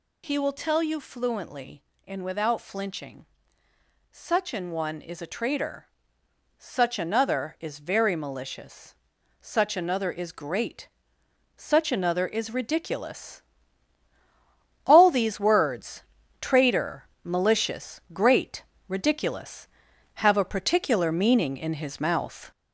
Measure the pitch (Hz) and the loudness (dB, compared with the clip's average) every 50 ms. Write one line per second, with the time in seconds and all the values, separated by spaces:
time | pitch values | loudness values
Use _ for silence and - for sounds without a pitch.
0 | _ _ _ _ - - 285 285 277 277 277 - - 320 311 320 330 311 311 302 | _ _ _ _ -8 -4 -2 0 0 -2 -4 -4 -4 0 0 0 0 -2 -4 -6
1 | - - - 240 240 247 233 208 156 80 147 143 135 143 143 143 _ _ _ _ | -8 -12 -8 -4 -4 -2 -2 -4 -6 -8 -10 -12 -12 -12 -16 -20 _ _ _ _
2 | _ - 196 190 185 185 185 202 208 226 240 - - - - 196 196 196 - - | _ -12 -10 -6 -6 -6 -4 -2 0 0 0 -2 -6 -10 -8 -6 -6 -6 -8 -10
3 | 151 123 104 - - _ _ _ _ _ _ _ _ _ _ _ _ _ _ _ | -14 -14 -18 -20 -20 _ _ _ _ _ _ _ _ _ _ _ _ _ _ _
4 | _ _ _ - - - 339 381 370 - - 202 180 175 165 160 156 156 156 156 | _ _ _ -20 -4 -2 -2 -2 0 -2 -6 -6 -6 -4 -4 -2 -2 -2 -4 -8
5 | - - 170 - 175 160 - - 233 254 294 254 160 95 - - - _ _ _ | -10 -12 -10 -10 -10 -12 -8 -6 -4 -2 -2 -2 -2 -4 -6 -14 -20 _ _ _
6 | _ _ _ _ _ _ _ _ _ _ _ _ - - - - 240 233 - - | _ _ _ _ _ _ _ _ _ _ _ _ -20 -10 0 0 0 0 0 -6
7 | 170 165 196 240 277 214 156 135 135 156 - _ - 156 143 147 147 165 190 220 | -4 0 2 0 2 2 0 -2 -2 -6 -10 _ -10 -10 -10 -10 -6 -2 0 2
8 | 226 208 185 160 151 139 135 131 131 - - - 113 - - - - - _ _ | 2 2 0 -2 -4 -6 -8 -8 -10 -10 -12 -14 -14 -18 -20 -20 -20 -20 _ _
9 | _ _ _ _ _ _ _ _ _ - - 233 208 208 - 190 170 170 180 190 | _ _ _ _ _ _ _ _ _ -4 0 0 0 0 -2 -4 -2 -2 -2 -2
10 | 196 185 - - 180 165 - - 147 143 170 208 240 - - - - _ _ _ | -2 -4 -4 -4 -8 -8 -8 -10 -6 -4 -2 -2 -2 -4 -8 -14 -20 _ _ _
11 | _ _ _ _ _ _ _ _ _ _ _ _ - - 294 320 320 - 269 196 | _ _ _ _ _ _ _ _ _ _ _ _ -2 2 2 2 4 2 -2 0
12 | 180 175 170 175 185 - - 220 220 226 220 254 233 - 302 330 330 - 156 117 | 0 0 0 0 -2 -2 -2 -6 -6 -4 -6 -6 -2 -2 -2 -2 -2 -4 -6 -6
13 | 95 - 226 - - - - - _ _ _ _ _ _ _ _ _ _ _ _ | -6 -10 -10 -12 -16 -18 -20 -20 _ _ _ _ _ _ _ _ _ _ _ _
14 | _ _ _ _ _ _ _ _ _ _ _ _ _ _ _ _ _ - 294 330 | _ _ _ _ _ _ _ _ _ _ _ _ _ _ _ _ _ 8 10 10
15 | 370 359 269 254 226 220 202 - 202 214 220 202 160 143 127 110 - - - - | 10 10 6 4 0 0 -2 2 4 4 6 6 4 2 -2 -6 -10 -16 -18 -18
16 | _ _ _ _ _ _ _ _ - - - 254 262 254 202 170 113 80 - 135 | _ _ _ _ _ _ _ _ -2 4 4 6 6 6 4 2 0 -2 -8 -12
17 | - _ _ _ _ 175 175 180 185 214 220 208 - - - - - - - - | -18 _ _ _ _ -4 -2 2 4 4 4 4 0 -4 -6 -8 -10 -16 -20 -20
18 | _ _ 165 175 202 240 262 190 - - - - - _ _ _ _ - 185 190 | _ _ -4 2 4 4 4 4 2 -4 -14 -18 -18 _ _ _ _ -8 -8 0
19 | - - - - - 165 117 92 - - - - - _ _ _ _ _ _ _ | 0 0 0 0 -2 -4 -4 -4 -10 -12 -18 -20 -20 _ _ _ _ _ _ _
20 | _ _ _ - - 214 196 208 185 - - 190 - - - 359 - - 247 190 | _ _ _ 2 4 4 4 4 0 0 -2 -4 -2 0 0 0 2 2 2 2
21 | 170 165 160 170 196 226 254 233 170 135 135 - - 160 160 143 156 139 - - | 2 2 2 2 4 4 4 4 4 0 -4 -4 -4 -4 -4 -4 -6 -8 -6 -4
22 | 147 151 - 139 123 123 - - - - _ _ _ _ | -2 0 0 0 -2 -4 -12 -18 -20 -20 _ _ _ _